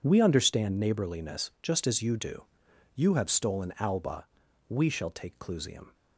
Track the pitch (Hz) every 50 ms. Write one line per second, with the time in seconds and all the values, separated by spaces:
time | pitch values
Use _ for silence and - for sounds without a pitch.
0 | - 139 190 226 226 202 143 131 - - - 117 107 101 98 98 107 107 110 107
1 | 101 85 85 82 80 76 76 76 - - _ _ - - 165 - - 131 113 -
2 | 113 117 117 110 - - - - - _ _ _ _ _ _ _ _ _ _ 127
3 | 151 196 190 139 101 - - - - 107 98 98 92 90 - - 107 104 95 92
4 | - 69 78 78 - _ _ _ _ _ _ _ _ _ 110 131 160 160 - -
5 | - 82 - - - 87 _ _ - - 87 80 76 - - - - - _ _
6 | _ _ _